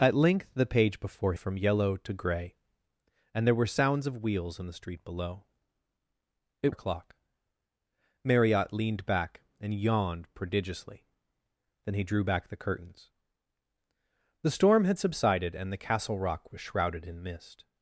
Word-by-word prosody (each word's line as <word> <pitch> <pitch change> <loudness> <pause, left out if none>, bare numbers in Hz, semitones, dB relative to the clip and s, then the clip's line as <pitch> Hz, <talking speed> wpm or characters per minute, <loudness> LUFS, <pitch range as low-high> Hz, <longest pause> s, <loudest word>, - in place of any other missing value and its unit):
At 130 0 +7
length 170 +6 +4
the 130 0 +4
page 110 -3 +3
before 95 -2 -2
from 95 +3 -6
yellow 100 0 +2
to 100 +2 -8
grey, 85 -2 -3 0.8
and 115 +2 +1
there 120 - +8
were 120 0 +2
sounds 140 +5 +2
of 125 -6 -5
wheels 95 -5 -3
in 90 - -8
the 85 -1 -12
street 90 -1 -11
below. 90 +2 -7 1.2
It - - +3
o'clock. - - -6 1.1
Marriott 115 -6 +5
leaned 105 -2 -3
back 90 -4 -1 0.2
and 105 0 -5
yawned 100 -5 0
prodigiously. 95 -1 -5 0.8
Then 105 - -4
he 100 - 0
drew 105 +2 0
back 95 -2 -1
the - - -12
curtains. 85 +1 -7 1.3
The 155 - +3
storm 205 +6 +7
had 190 -1 +2
subsided 100 - +1
and 95 +3 -7
the 100 - -6
Castle 110 -1 -2
Rock 95 -4 -4
was - - -13
shrouded 85 0 -2
in 85 0 -12
mist. 85 -2 -12
100 Hz, 150 wpm, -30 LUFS, 90-115 Hz, 1.3 s, there